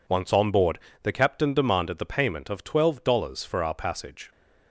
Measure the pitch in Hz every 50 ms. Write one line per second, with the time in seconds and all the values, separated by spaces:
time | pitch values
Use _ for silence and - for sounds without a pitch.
0 | _ _ 92 92 92 - 110 101 104 104 95 101 92 85 80 - - - - _
1 | - 110 - - 131 143 - - 156 143 139 147 135 120 98 90 87 80 87 -
2 | 87 - - - 143 117 82 76 - - 104 95 - - - 151 156 165 151 120
3 | _ 131 123 110 85 67 67 - - - - 92 82 80 78 - - 90 82 -
4 | - - 71 - - - _ _ _ _ _ _ _ _